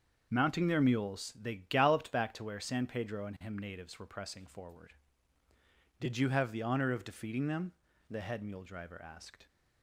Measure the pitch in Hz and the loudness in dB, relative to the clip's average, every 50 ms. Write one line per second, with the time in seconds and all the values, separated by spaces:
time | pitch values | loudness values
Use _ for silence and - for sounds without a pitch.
0 | _ _ _ _ _ _ 113 123 139 156 - 165 175 170 165 156 139 127 120 110 | _ _ _ _ _ _ 2 4 4 4 4 2 2 4 4 6 6 6 6 4
1 | 104 101 98 - - - - 104 107 120 113 95 92 _ - 131 135 147 156 151 | 2 -2 -6 -8 -10 -12 -12 -8 -6 -6 -6 -6 -6 _ 6 6 8 8 6 4
2 | - - - 120 113 107 - - 110 107 104 101 - - 131 123 123 123 - 123 | 2 0 0 0 0 0 -4 -8 -8 -6 -6 -6 -4 -2 0 0 0 0 -2 -4
3 | 113 101 107 104 101 101 101 95 - 113 104 101 104 101 95 92 90 85 - - | -2 -2 -4 -4 -4 -6 -8 -8 -8 -6 -6 -6 -6 -6 -8 -10 -12 -14 -12 -14
4 | 101 - - 101 98 - - 95 95 - - 98 92 87 85 85 80 - - _ | -14 -10 -8 -8 -8 -8 -10 -12 -14 -16 -14 -14 -14 -14 -14 -18 -20 -20 -20 _
5 | _ _ _ _ _ _ _ _ _ _ _ _ _ _ _ _ _ _ _ _ | _ _ _ _ _ _ _ _ _ _ _ _ _ _ _ _ _ _ _ _
6 | - 131 117 120 135 135 135 139 135 117 110 113 110 117 127 135 135 131 127 117 | -4 -4 2 2 2 4 4 4 2 2 0 -2 0 2 2 4 4 2 0 0
7 | - 117 104 - - 110 110 127 143 151 156 160 180 180 - _ _ _ _ _ | -4 -10 -10 -8 -8 -4 -2 0 0 0 0 -2 -4 -6 -8 _ _ _ _ _
8 | _ _ 104 110 95 101 120 107 104 104 98 92 95 90 95 87 85 85 87 87 | _ _ -6 -6 -4 -4 -6 -6 -6 -6 -8 -8 -10 -10 -10 -10 -10 -10 -12 -12
9 | 85 80 80 82 - - - _ - _ _ _ _ _ _ _ | -12 -14 -14 -14 -16 -18 -20 _ -20 _ _ _ _ _ _ _